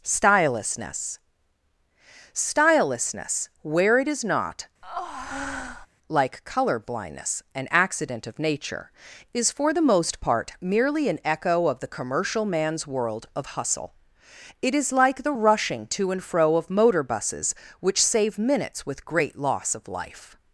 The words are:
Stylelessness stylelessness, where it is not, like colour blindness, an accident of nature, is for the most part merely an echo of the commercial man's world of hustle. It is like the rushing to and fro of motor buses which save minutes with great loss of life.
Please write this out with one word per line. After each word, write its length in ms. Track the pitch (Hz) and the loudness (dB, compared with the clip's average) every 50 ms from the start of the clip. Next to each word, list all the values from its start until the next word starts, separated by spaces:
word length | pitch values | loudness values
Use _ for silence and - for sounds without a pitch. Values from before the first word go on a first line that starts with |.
| _ | _
Stylelessness 1160 | - - - - 202 202 202 165 143 120 110 98 - - 117 107 71 - - - - - - _ _ _ _ _ _ _ _ _ _ _ _ _ _ _ _ _ - - - - - _ | -2 0 4 6 6 6 6 6 4 2 0 -4 -6 -6 -6 -8 -10 -10 -10 -10 -10 -12 -14 _ _ _ _ _ _ _ _ _ _ _ _ _ _ _ _ _ -20 -20 -20 -20 -10 _
stylelessness, 1160 | - - - - 294 302 330 320 285 196 143 127 113 - - - 101 - - - - - - _ _ | -4 -4 0 2 4 6 6 6 6 4 2 0 -2 -2 -4 -4 -8 -6 -6 -4 -6 -6 -8 _ _
where 380 | - 156 151 170 185 208 233 254 | -8 0 2 4 4 6 4 4
it 80 | 269 | 2
is 160 | 302 302 254 233 | 0 -2 -2 0
not, 440 | 196 160 127 98 82 - - - _ _ _ - - 339 359 359 - - 262 254 262 262 277 277 269 269 269 262 254 - - - _ _ _ _ _ | 0 0 0 0 -2 -6 -10 -18 _ _ _ -18 -12 -10 -10 -10 -8 -10 -12 -10 -10 -8 -8 -6 -6 -8 -8 -10 -12 -14 -16 -18 _ _ _ _ _
like 340 | 156 151 135 127 - - | 2 2 2 2 -2 -12
colour 340 | _ - - 262 262 214 139 | _ -6 -2 0 0 0 0
blindness, 640 | 113 104 - 120 113 101 80 71 67 - - - - _ _ _ | -2 -4 -8 -8 -8 -8 -10 -12 -10 -8 -6 -6 -8 _ _ _
an 140 | 135 131 - | -8 -6 2
accident 560 | - 170 185 190 - - 156 143 127 113 - | 2 2 2 2 -2 -6 -6 -6 -6 -8 -8
of 140 | 113 - - | -12 -6 -2
nature, 500 | 151 160 151 139 - - - - - - _ _ - - - - - _ | 0 0 0 -2 -4 -8 -8 -10 -10 -14 _ _ -20 -20 -20 -20 -20 _
is 200 | - 240 233 - | -4 -2 -2 -2
for 200 | - - 285 311 | 0 2 0 2
the 80 | 311 349 | 2 4
most 380 | 320 269 208 175 165 - - - | 4 6 4 4 2 0 -4 -4
part 320 | - 147 120 113 - - - - | 0 2 2 2 0 -4 -10 -8
merely 460 | 175 180 196 220 254 285 294 320 294 | -4 0 2 2 2 2 0 0 0
an 140 | 220 165 - | 0 -2 -2
echo 460 | - 151 156 - - 185 170 175 175 156 | -2 -2 -2 0 0 0 2 4 2 2
of 100 | 127 - | 0 -2
the 80 | - | -6
commercial 580 | - - - 127 127 131 160 196 - - 226 214 | -10 -8 -8 -6 -2 -2 -2 -2 -2 -2 -2 -2
man's 400 | 208 175 160 156 156 160 156 - | 0 0 0 0 -2 -2 -4 -6
world 420 | 147 135 131 120 113 107 113 - _ | -4 -4 -2 -2 -2 -4 -6 -10 _
of 140 | _ 143 139 | _ -8 -8
hustle. 480 | - - - 117 - - - - - _ _ _ _ _ _ _ - - - - - - _ - | -6 -8 -6 -4 -4 -4 -4 -6 -14 _ _ _ _ _ _ _ -20 -20 -20 -20 -20 -10 _ -2
It 100 | 262 254 | 0 0
is 180 | 294 262 - | 0 0 2
like 320 | 262 262 262 262 269 - | 4 4 4 4 2 0
the 120 | - 294 | -4 -4
rushing 560 | 294 233 214 214 214 214 - - 143 117 107 - | -2 4 6 6 6 4 2 -4 -4 -6 -6 -8
to 240 | - - 196 185 | -4 -2 -2 -2
and 100 | 185 185 | -2 -4
fro 360 | 180 - - 170 160 156 160 165 | -6 -2 2 4 4 6 4 2
of 120 | 160 - | 0 0
motor 320 | 185 202 220 240 214 165 | 2 4 4 6 4 4
buses 540 | 139 123 120 104 - - - 73 82 - - - - - - _ | 0 0 -4 -4 -4 -6 -6 -4 -4 -6 -6 -8 -16 -20 -18 _
which 240 | - 185 196 - - | -2 -2 2 2 0
save 340 | - - 226 208 220 190 - | 2 2 2 2 2 0 -2
minutes 480 | 214 254 285 226 139 - - - - | 0 0 2 0 0 -4 -8 -10 -8
with 180 | 131 135 - _ | -8 -10 -10 _
great 320 | - 151 170 151 - - | -2 0 0 0 0 -4
loss 380 | 110 143 139 117 92 - - - | -4 -2 -2 -2 -2 -2 -6 -6
of 140 | 113 _ - | -6 _ -8
life. 480 | 92 90 85 - - - - - - _ _ _ | -8 -8 -8 -10 -14 -20 -20 -20 -20 _ _ _